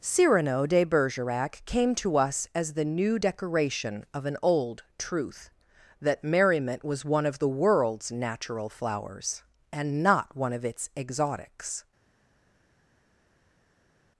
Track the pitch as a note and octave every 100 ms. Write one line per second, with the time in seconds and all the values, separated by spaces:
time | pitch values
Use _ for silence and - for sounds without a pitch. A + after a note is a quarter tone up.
0 | - - F4 G3+ D3 C3 D3 F3+ E3+ D#3+
1 | C3 B2 B2 A#2+ C#3+ - - B3 B3 A#3+
2 | G3 D3+ C3+ - - E3+ D#3+ D3+ D3+ D#3+
3 | G#3 A3+ G3 - F#3 E3 D3 - A#2 G#2
4 | - C#3+ C#3 C#3+ F3+ E3 A#2+ A2+ - -
5 | - E3+ C3 - - _ _ _ - _
6 | D3 C#3 D3+ E3+ G3 D#3+ B2 B2 D3+ C#3
7 | C#3+ D3+ D3+ C3+ C#3+ C3+ F#3+ F#3+ A#2 A2
8 | - A#2+ B2 A2+ - A2+ G#2+ - A#2 G#2
9 | G#2 G2 - - _ _ _ D3 D3 D3
10 | F3+ F3+ - C3+ C3 A#2+ A#2+ - - -
11 | C3 C3 C#3+ B2+ - - - - _ _
12 | _ _ _ _ _ _ _ _ _ _
13 | _ _ _ _ _ _ _ _ _ _
14 | _